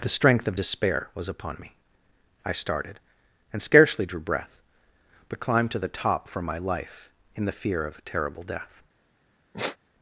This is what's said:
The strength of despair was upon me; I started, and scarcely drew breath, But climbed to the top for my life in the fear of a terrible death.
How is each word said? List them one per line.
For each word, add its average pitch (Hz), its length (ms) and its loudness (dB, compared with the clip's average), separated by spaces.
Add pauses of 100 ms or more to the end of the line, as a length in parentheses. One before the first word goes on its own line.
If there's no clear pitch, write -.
The 117 80 -2
strength - 380 6
of 95 100 -2
despair 87 580 0
was 90 140 -8
upon 85 320 -10
me; - 160 -18 (680)
I 92 80 -4
started, - 480 -4 (520)
and 104 80 -4
scarcely 147 460 6
drew 82 140 -6
breath, - 360 -6 (720)
But - 140 -10
climbed 117 320 0
to 110 60 -4
the 90 100 -2
top - 400 -2
for 92 120 -6
my 85 160 -4
life 90 540 -6 (240)
in 104 120 -2
the - 120 -4
fear 87 260 -2
of 76 140 -8
a - 60 -20
terrible 76 400 -6
death. - 400 -10 (1200)